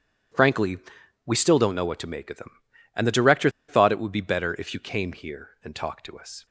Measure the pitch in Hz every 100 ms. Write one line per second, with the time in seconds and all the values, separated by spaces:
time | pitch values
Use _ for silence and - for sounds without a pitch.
0 | _ _ _ - 135 135 98 90 - -
1 | _ _ - 117 - 151 107 90 87 78
2 | 85 76 - 82 - _ _ _ _ -
3 | 117 120 123 147 143 - _ 117 104 104
4 | 107 104 92 90 85 87 82 95 - 107
5 | 90 80 82 71 - _ 78 - 80 -
6 | - - - - _